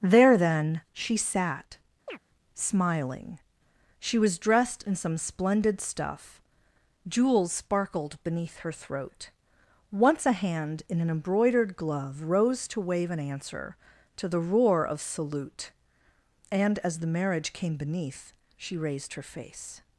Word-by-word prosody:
There, 240 +7 +10
then, 160 -4 +2
she 230 - -2
sat, 190 -5 -1 0.8
smiling. 170 - -1 0.6
She 235 - 0
was 210 -6 +3
dressed 235 +5 +3
in 200 -3 -2
some 165 -2 -3
splendid 200 +5 +1
stuff; - - -7 0.7
jewels 215 -2 +3
sparkled 180 -7 -2
beneath 170 -1 -5
her 165 - -6
throat. 140 -4 -10 0.6
Once 255 +10 +5
a 265 - +5
hand 160 -6 -3
in 170 -3 -1
an 165 - 0
embroidered 200 +6 +2
glove 145 -2 -5
rose 215 +10 +2
to 220 - -5
wave 175 -2 -2
an 170 -3 -4
answer 140 -1 -8 0.4
to 190 - -5
the 175 -1 0
roar 185 -2 +4
of 150 0 -5
salute; 145 -4 -6 0.8
and, 205 +1 +2
as 170 -3 -3
the 165 0 -2
marriage 175 -2 -1
came 165 -4 -4
beneath, 150 -1 -7 0.2
she 180 - -7
raised 145 -3 -5
her - - -10
face. - - -13
175 Hz, 130 wpm, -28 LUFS, 155-205 Hz, 0.8 s, There